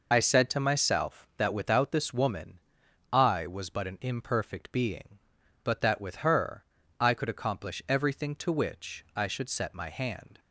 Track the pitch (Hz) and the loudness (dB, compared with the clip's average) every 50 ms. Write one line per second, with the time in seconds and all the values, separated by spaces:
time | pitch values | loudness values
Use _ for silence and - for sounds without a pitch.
0 | _ _ 120 120 - - - 127 127 - - 143 139 139 143 143 - - 107 80 | _ _ 4 4 4 6 4 4 4 4 0 -2 0 0 0 0 2 2 2 0
1 | 76 - - - - _ _ - 107 101 101 107 95 - 110 120 143 - - 156 | 0 -4 -6 -14 -20 _ _ -2 -2 0 0 -2 0 2 4 4 4 2 0 -2
2 | - - - 120 135 135 101 80 80 90 92 - _ _ _ _ _ _ _ _ | -2 -2 0 0 0 0 0 -4 -10 -12 -18 -20 _ _ _ _ _ _ _ _
3 | _ _ - 131 135 120 98 85 82 87 90 98 95 90 _ 101 98 92 92 - | _ _ 4 4 6 6 4 0 -4 -6 -6 -8 -8 -6 _ -4 -4 -4 -8 -6
4 | - 127 123 120 - - 123 113 104 - - 82 - - - 127 123 107 87 - | -6 -4 -4 -6 -4 0 -2 -2 0 -2 -10 -12 -12 -4 -2 0 0 0 -2 -6
5 | - - 104 - _ _ _ _ _ _ _ _ _ 123 113 - - 110 107 - | -12 -18 -20 -20 _ _ _ _ _ _ _ _ _ -2 -2 2 2 2 2 2
6 | 101 92 - - - 160 165 123 90 - - - _ _ _ _ _ _ _ _ | -4 -10 -8 -2 0 2 2 2 0 -2 -8 -14 _ _ _ _ _ _ _ _
7 | 123 120 123 - - 113 107 - - 113 101 - - 95 - - - - 135 139 | 2 2 2 2 -2 -6 -6 -4 -4 -4 -4 -4 -8 -10 -10 -10 -2 0 0 2
8 | 143 143 135 - 147 147 147 _ - 180 165 151 117 87 - _ - - - - | 2 -2 -2 -2 -6 -6 -6 _ -2 -2 0 0 0 -2 -2 _ -14 -14 -14 -14
9 | - _ _ 107 104 95 - - 135 - - - 95 - - 85 85 82 - - | -16 _ _ -4 -2 -2 -2 -6 -6 -6 -4 -6 -6 -6 -6 -8 -10 -10 -6 -6
10 | 131 123 95 - - - - - _ _ | -6 -6 -6 -8 -12 -18 -20 -20 _ _